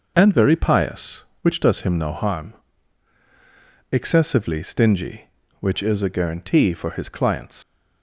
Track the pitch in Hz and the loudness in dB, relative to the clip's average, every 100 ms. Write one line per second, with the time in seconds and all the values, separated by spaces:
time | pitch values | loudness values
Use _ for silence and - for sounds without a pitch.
0 | _ 170 208 147 113 160 - 123 78 - | _ 2 4 6 4 4 2 2 0 -6
1 | - - _ _ 170 - 127 - 98 85 | -12 -14 _ _ -2 2 0 0 -2 -2
2 | 78 80 107 85 90 - _ _ _ _ | -2 -4 -4 -6 -10 -20 _ _ _ _
3 | _ _ _ _ _ _ _ _ _ 131 | _ _ _ _ _ _ _ _ _ -4
4 | - 165 156 120 95 78 - - 113 92 | 2 2 4 0 0 -6 -4 2 2 2
5 | 69 - _ _ _ _ 98 92 104 104 | -2 -12 _ _ _ _ -4 -2 -2 -2
6 | 98 95 87 85 - 165 107 85 82 - | -2 -2 -2 -4 0 2 2 0 -6 -6
7 | - - 123 76 58 - - _ _ _ | -10 -4 -2 -2 -8 -16 -16 _ _ _